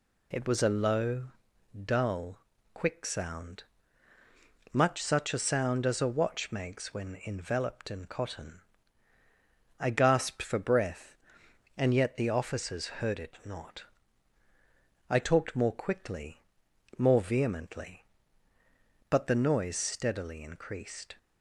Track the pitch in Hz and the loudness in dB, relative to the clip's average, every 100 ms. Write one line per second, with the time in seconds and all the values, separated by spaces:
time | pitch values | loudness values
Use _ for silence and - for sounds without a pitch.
0 | _ _ _ 123 120 120 113 104 107 110 | _ _ _ -6 0 4 4 4 4 2
1 | 117 123 127 - _ _ _ 101 98 123 | 0 -2 -6 -16 _ _ _ -14 0 2
2 | 123 90 87 92 _ _ _ - 165 - | 2 0 -6 -14 _ _ _ -2 -2 -2
3 | - - 85 82 85 95 - _ _ _ | -6 -4 -4 -8 -10 -16 -20 _ _ _
4 | _ - _ _ - _ - 123 170 - | _ -20 _ _ -20 _ -4 2 2 0
5 | - 147 - 135 - 139 127 127 127 120 | 0 0 0 -4 0 0 2 2 0 0
6 | 131 127 165 - - 107 90 98 - 104 | 0 2 -2 -2 -8 -8 -8 -10 -10 -8
7 | 95 92 - 95 87 123 127 - - 98 | -8 -8 -8 -8 -2 -2 -2 -6 -12 -10
8 | 90 - 123 - 78 85 _ _ _ _ | -8 -6 -6 -6 -14 -16 _ _ _ _
9 | _ _ _ _ _ _ _ _ 131 113 | _ _ _ _ _ _ _ _ -2 6
10 | 131 131 - - - 110 98 123 92 - | 6 6 2 -8 -4 -2 4 4 2 -6
11 | - _ _ - - _ _ - 131 123 | -18 _ _ -20 -20 _ _ 0 2 4
12 | 127 - 117 113 - 123 - 90 - - | 2 0 0 0 0 -6 -6 -8 -8 -4
13 | 113 98 82 - 104 90 - - - _ | -2 -2 -8 -14 -12 -10 -12 -18 -20 _
14 | _ _ _ _ _ _ _ _ _ _ | _ _ _ _ _ _ _ _ _ _
15 | _ 123 - 165 160 127 117 - - 190 | _ 0 4 4 4 0 0 0 -4 -4
16 | - 85 76 - _ _ _ _ _ - | -6 -8 -10 -16 _ _ _ _ _ 2
17 | 131 123 92 120 135 85 80 - 85 92 | 6 6 4 0 0 -2 -8 -12 -12 -16
18 | _ _ _ _ _ _ _ _ _ _ | _ _ _ _ _ _ _ _ _ _
19 | _ 135 - 120 135 139 90 - - - | _ 0 4 2 4 2 0 -4 -4 -2
20 | 123 98 85 80 76 85 - 95 - - | -2 -2 -6 -10 -12 -14 -10 -10 -10 -14
21 | - - _ _ | -14 -18 _ _